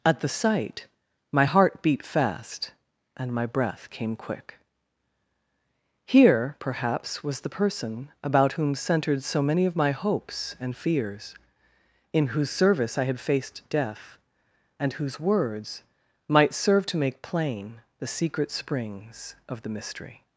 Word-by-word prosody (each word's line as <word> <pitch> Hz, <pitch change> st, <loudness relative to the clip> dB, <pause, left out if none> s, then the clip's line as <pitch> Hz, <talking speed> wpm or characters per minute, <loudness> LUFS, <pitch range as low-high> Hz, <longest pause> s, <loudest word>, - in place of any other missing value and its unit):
At 160 Hz, -1 st, +4 dB
the 150 Hz, -, -1 dB
sight 220 Hz, -, -1 dB, 0.4 s
my 140 Hz, -1 st, +6 dB
heart 185 Hz, +6 st, +5 dB
beat 155 Hz, -6 st, +1 dB
fast -, -, -2 dB, 0.5 s
and 125 Hz, -2 st, -5 dB
my 120 Hz, 0 st, -1 dB
breath 120 Hz, -3 st, -3 dB
came 110 Hz, -1 st, -5 dB
quick. -, -, -10 dB, 1.5 s
Here, 150 Hz, -, +7 dB
perhaps, 125 Hz, -3 st, -4 dB
was 145 Hz, -3 st, -5 dB
the -, -, -8 dB
person 140 Hz, -, -2 dB
about 135 Hz, -1 st, +4 dB
whom 145 Hz, -4 st, -1 dB
centered 150 Hz, -3 st, 0 dB
so 150 Hz, -1 st, 0 dB
many 155 Hz, +6 st, +3 dB
of 180 Hz, -2 st, -1 dB
my 145 Hz, -3 st, +3 dB
hopes 200 Hz, +8 st, -3 dB
and 125 Hz, -1 st, -5 dB
fears, 115 Hz, -11 st, -3 dB, 0.8 s
in 155 Hz, -3 st, +3 dB
whose 145 Hz, -1 st, -1 dB
service 185 Hz, -, +3 dB
I 135 Hz, -2 st, 0 dB
had 130 Hz, -2 st, -2 dB
faced 135 Hz, -2 st, -3 dB
death, 140 Hz, -9 st, -4 dB, 0.6 s
and 140 Hz, -3 st, -1 dB
whose 140 Hz, +2 st, -6 dB
words 155 Hz, -, -1 dB, 0.5 s
might 150 Hz, -1 st, +6 dB
serve 200 Hz, -1 st, +3 dB
to 175 Hz, -, -1 dB
make 135 Hz, -3 st, -2 dB
plain 115 Hz, -, -4 dB, 0.2 s
the 130 Hz, -, -8 dB
secret 155 Hz, 0 st, -2 dB
springs 110 Hz, -5 st, -7 dB
of 120 Hz, -3 st, -9 dB
the 110 Hz, -, -7 dB
mystery. 105 Hz, -1 st, -10 dB
140 Hz, 140 wpm, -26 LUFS, 120-160 Hz, 1.5 s, Here